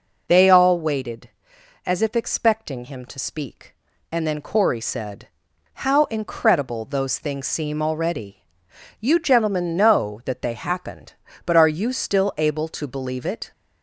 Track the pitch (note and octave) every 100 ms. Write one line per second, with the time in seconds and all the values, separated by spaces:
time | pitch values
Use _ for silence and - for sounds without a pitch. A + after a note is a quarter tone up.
0 | _ _ _ F3+ F#3+ F#3 F3+ F3 D#3 C#3+
1 | A#2+ A2+ - _ _ _ _ _ - F3+
2 | A3 A#3 - - A3+ G#3+ - B2+ B2 C3
3 | B2 - - - C#3+ _ - _ _ _
4 | _ E3+ D#3 D3+ - A3+ F3+ A#2 - B2
5 | G#2+ G2+ - _ _ _ _ - C4 C#4
6 | D4+ A3 G#3 - A#3 E3 B2+ A#2 A2+ C#3
7 | C3+ - D3 C#3 - - D3+ D3+ D#3 D#3
8 | E3 D#3 G2+ - _ _ _ - - _
9 | A3+ E4 D#4+ B3 G#3+ F#3+ F3 E3 A3 F3
10 | G#2 G#2+ B2+ B2+ A#2+ A#2 - F3+ - E2+
11 | - _ _ - - E3+ D#3+ D#3 A3+ B3+
12 | - G3 F#3+ - D#3 D3+ D#3+ - C3+ C3+
13 | C3 B2+ D3+ A3+ - _ _ _